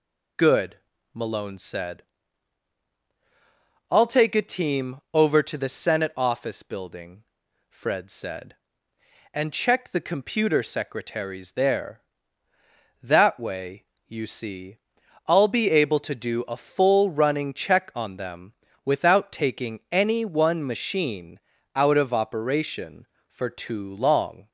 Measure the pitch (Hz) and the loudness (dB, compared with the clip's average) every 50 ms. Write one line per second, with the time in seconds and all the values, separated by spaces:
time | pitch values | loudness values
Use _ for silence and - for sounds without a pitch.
0 | _ _ _ _ _ _ _ - 165 156 135 113 95 90 - _ _ _ _ _ | _ _ _ _ _ _ _ 2 4 4 4 4 0 -4 -10 _ _ _ _ _
1 | _ _ _ 117 117 113 110 107 104 101 98 95 - - - 101 90 87 87 - | _ _ _ -6 -6 -4 -4 -4 -6 -6 -10 -10 -10 -8 -6 -6 -6 -6 -10 -12
2 | _ _ _ _ _ _ _ _ _ _ _ _ _ _ _ _ _ _ _ _ | _ _ _ _ _ _ _ _ _ _ _ _ _ _ _ _ _ _ _ _
3 | _ _ _ _ _ _ _ _ _ _ _ _ _ _ _ _ _ _ 160 202 | _ _ _ _ _ _ _ _ _ _ _ _ _ _ _ _ _ _ 4 4
4 | 233 226 - 262 233 214 - 214 202 - - - 170 151 139 135 131 127 127 139 | 4 6 6 4 4 6 4 -2 -2 -2 -4 -2 0 0 0 0 -2 -4 -8 -12
5 | _ _ - 156 156 151 143 151 147 - - 139 135 131 - - - 170 160 160 | _ _ 4 4 4 6 6 2 2 2 -4 -6 -4 -4 -4 -2 0 2 2 2
6 | 160 156 - 131 127 123 120 - - 117 104 - - _ 110 98 92 90 90 87 | 0 -2 -2 -2 0 0 0 -2 -6 -10 -10 -10 -12 _ -8 -8 -8 -10 -12 -14
7 | 85 87 90 107 _ _ _ _ _ _ _ _ _ _ _ - - 120 101 92 | -16 -16 -20 -20 _ _ _ _ _ _ _ _ _ _ _ -6 -4 -4 -4 -4
8 | 90 98 - - - 90 80 85 95 101 - _ _ _ _ _ _ _ _ _ | -6 -10 -12 -8 -8 -8 -8 -10 -12 -16 -20 _ _ _ _ _ _ _ _ _
9 | _ _ _ _ _ _ - 151 156 156 - - - - 247 254 - - - 175 | _ _ _ _ _ _ -6 -6 -6 -4 -4 -2 0 0 0 0 -2 -6 -6 -6
10 | - - 170 143 - - - 220 220 208 160 135 117 - - 123 107 _ - 110 | -4 -4 -8 -8 -8 -6 -4 -2 0 2 0 0 0 -2 -4 -6 -6 _ -10 -12
11 | - - - 110 101 98 95 95 92 - _ 127 135 139 120 98 - - 110 _ | -10 -8 -8 -8 -8 -8 -10 -10 -12 -10 _ 0 0 0 0 -2 -4 -10 -16 _
12 | _ _ _ _ _ _ _ _ _ _ _ _ _ _ _ _ _ _ _ _ | _ _ _ _ _ _ _ _ _ _ _ _ _ _ _ _ _ _ _ _
13 | - 117 143 165 202 196 - - 117 107 95 92 92 90 95 101 _ _ _ _ | -2 2 6 6 6 6 4 -2 -6 -6 -4 -6 -8 -10 -12 -14 _ _ _ _
14 | _ _ 113 113 110 104 - - 117 104 95 92 92 92 110 _ _ _ _ _ | _ _ -8 -8 -8 -6 -6 -8 -6 -8 -8 -8 -12 -14 -18 _ _ _ _ _
15 | _ _ _ _ _ - 165 190 208 208 190 240 220 208 156 151 151 139 151 147 | _ _ _ _ _ 4 6 6 6 4 2 0 2 4 4 4 4 4 2 0
16 | - - 143 117 117 120 117 117 120 - 120 - - - - - 190 190 196 196 | 0 -4 -6 -4 -4 -2 -2 -2 -4 -6 -8 -10 -12 -10 0 4 4 6 6 4
17 | 202 196 156 143 151 147 147 147 143 139 135 - - - 190 185 - - _ 123 | 4 2 2 2 2 2 2 -2 -4 -6 -6 -8 0 2 2 2 2 -2 _ -6
18 | 113 101 95 92 95 90 87 87 90 101 _ _ _ _ _ _ _ 139 139 - | -6 -6 -8 -8 -10 -10 -10 -12 -16 -20 _ _ _ _ _ _ _ -2 -2 2
19 | - 170 175 202 190 _ - - 151 135 117 - 127 117 113 104 _ _ 170 185 | 4 4 4 4 2 _ -4 -2 -2 -2 -2 -4 -8 -8 -8 -12 _ _ 0 0
20 | 202 214 226 233 226 202 160 151 156 160 170 165 147 131 117 - - - - 190 | 0 2 0 -2 -2 -2 0 2 2 2 2 -2 -4 -4 -6 -6 -6 -4 -4 -2
21 | 175 131 107 92 85 85 87 - _ _ _ _ _ _ _ 135 143 147 147 147 | -2 -2 -4 -6 -10 -16 -20 -20 _ _ _ _ _ _ _ 2 2 4 4 4
22 | 143 123 123 113 110 - - 110 110 123 139 156 156 - - - 92 80 78 85 | 2 2 0 -2 -2 -2 -4 -4 -2 -2 -2 -2 -2 -4 -6 -8 -8 -12 -14 -20
23 | - _ _ _ _ _ _ - 131 117 - - - - 117 104 98 98 98 98 | -20 _ _ _ _ _ _ -6 -6 -6 -6 -8 -8 -6 -6 -6 -6 -8 -6 0
24 | 120 143 156 123 98 85 82 85 98 _ | 2 2 2 2 0 -4 -10 -16 -20 _